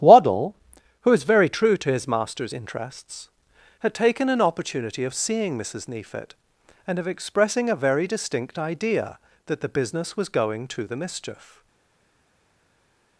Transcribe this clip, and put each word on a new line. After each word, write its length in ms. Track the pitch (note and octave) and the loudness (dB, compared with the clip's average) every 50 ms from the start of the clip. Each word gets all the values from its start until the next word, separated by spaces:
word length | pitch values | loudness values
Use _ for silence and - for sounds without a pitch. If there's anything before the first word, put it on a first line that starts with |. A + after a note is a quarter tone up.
Waddle, 540 | C#3+ D#3+ A3 B3+ D#3 A#2+ F#2 G2+ C3 F#3+ - _ _ _ - - _ _ _ _ | 12 12 10 12 10 4 -2 -2 -4 -6 -8 _ _ _ -20 -20 _ _ _ _
who 100 | _ B3 | _ 4
was 140 | B3 E3+ - | 4 4 4
very 220 | - A3+ G#3+ F#3 | 4 4 4 4
true 300 | C#3+ - - G#3+ A3+ G3+ | 4 2 0 2 2 2
to 160 | E3+ - D3 C3 | 2 0 -2 -2
his 140 | B2 - | -2 -2
master's 480 | C3 A#2 A2+ A2 - - - B2+ G#2+ C#3 | -2 -2 -2 -2 -4 -6 -10 -10 -8 -8
interests, 760 | B2+ A2 - - A#2+ A2+ B2+ - - - _ - - - _ _ _ _ _ _ _ - _ _ _ | -12 -12 -10 -10 -10 -10 -10 -14 -20 -20 _ -18 -18 -18 _ _ _ _ _ _ _ -20 _ _ _
had 160 | - A3 - | -6 -4 -2
taken 340 | - A3+ A#3 A#3 - C4+ C4 | 2 2 2 2 2 -2 0
an 120 | C4 A#3+ | 2 2
opportunity 640 | G#3 E3+ - - B2+ - - C#3 A#2 A2 - - B2+ | 2 2 2 -2 -8 -6 -6 -6 -6 -6 -4 -4 -6
of 120 | C3 - | -4 -4
seeing 420 | - - - A3 A3+ G#3+ F#3 C#3+ | -4 -4 -2 -2 -2 -2 -4 -4
Missus 300 | A#2 G2+ - - A2 - | -6 -6 -8 -10 -10 -10
Neefit, 480 | - B2 A2+ G2+ - - A2+ A2 _ - _ _ _ _ _ _ _ _ _ _ | -10 -10 -10 -10 -10 -12 -12 -12 _ -20 _ _ _ _ _ _ _ _ _ _
and 140 | - F3+ F3+ | -6 -6 -4
of 80 | E3 | -4
expressing 600 | F#3 F3+ - - - _ G3+ G#3+ G#3 - B3 A#3+ | -6 -8 -8 -12 -4 _ 2 2 2 2 -2 0
a 80 | A#3+ G#3+ | 0 -2
very 300 | C3+ C3+ C3+ C3+ D3 F3+ | 0 2 2 2 0 0
distinct 540 | F#3 A3 G#3 - - - B2 A#2+ - _ F3 | -2 -4 -6 -6 -4 -4 -4 -4 -6 _ -8
idea 580 | D#3 D#3+ E3+ - A3 A3+ G#3+ C#3+ G2+ G2+ - - _ _ _ _ _ | -6 -6 -6 -4 -2 -2 -2 -2 -2 -4 -12 -18 _ _ _ _ _
that 140 | - D#3+ - | -8 -8 -6
the 80 | - B2+ | -6 -4
business 460 | _ C#3+ B2+ G#2+ - E3 E3 - - | _ -2 -2 -2 -4 -6 -6 -6 -6
was 140 | - F#3+ - | -8 -8 -2
going 380 | - C#3 A2+ G#2+ G#2+ A2 B2+ | 0 0 0 0 -2 -6 -8
to 180 | C3+ - - G#2+ | -10 -8 -10 -8
the 140 | G2 A#2+ | -8 -8
mischief. 640 | C3 E3+ F#2 - - - - G#2 - - - - _ _ _ _ _ _ _ _ _ _ _ _ _ _ _ _ _ _ _ _ _ _ _ _ _ _ _ _ _ _ _ _ | -8 -8 -10 -10 -12 -12 -12 -14 -14 -20 -20 -20 _ _ _ _ _ _ _ _ _ _ _ _ _ _ _ _ _ _ _ _ _ _ _ _ _ _ _ _ _ _ _ _